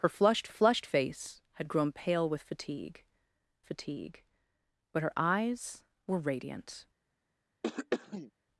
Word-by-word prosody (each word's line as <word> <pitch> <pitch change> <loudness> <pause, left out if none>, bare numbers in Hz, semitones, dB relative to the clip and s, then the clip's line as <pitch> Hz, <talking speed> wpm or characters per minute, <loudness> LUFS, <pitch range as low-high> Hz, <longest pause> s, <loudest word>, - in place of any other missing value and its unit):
Her 175 - +6
flushed 210 +5 +5
flushed 225 +2 +5
face 135 -2 -1
had 165 - -7
grown 150 -2 +2
pale 170 +1 +1
with 155 -2 -3
fatigue 145 0 -9 0.6
fatigue, - - -9 0.7
but 160 - 0
her 155 - 0
eyes 215 +9 +1 0.2
were 190 -1 0
radiant. 140 -6 -5
165 Hz, 105 wpm, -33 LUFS, 150-205 Hz, 0.7 s, Her